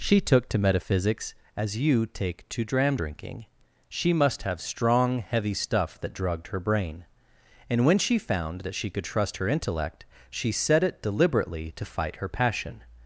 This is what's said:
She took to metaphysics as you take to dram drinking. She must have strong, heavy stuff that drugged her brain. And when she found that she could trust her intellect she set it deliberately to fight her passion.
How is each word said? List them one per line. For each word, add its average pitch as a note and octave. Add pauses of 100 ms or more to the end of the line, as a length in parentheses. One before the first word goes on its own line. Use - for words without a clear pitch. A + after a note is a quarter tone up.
She G3+
took B2+
to -
metaphysics G2 (200)
as G#2
you B2
take -
to A2+
dram C3+
drinking. G2 (420)
She -
must D3
have F2+
strong, B2
heavy G#2
stuff -
that -
drugged F2
her G2
brain. F2+ (600)
And A#2+
when E3
she A#3
found F2
that F#2
she G2+
could F#2+
trust -
her F#2+
intellect E2 (240)
she -
set D#3+
it -
deliberately G#2
to -
fight -
her F#2+
passion. A2 (220)